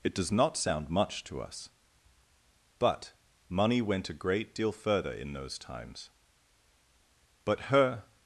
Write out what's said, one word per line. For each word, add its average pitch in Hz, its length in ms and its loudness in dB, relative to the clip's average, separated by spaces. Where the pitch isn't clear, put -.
It 92 120 0
does 90 160 0
not 135 260 2
sound 76 320 -2
much 95 360 0
to 65 160 -8
us, - 280 -12
but - 340 0
money 110 320 4
went 101 280 0
a 82 60 -8
great 95 400 -2
deal 110 160 0
further 95 400 0
in 65 220 -8
those 67 260 -8
times. 58 500 -14
But 104 140 0
her 127 340 4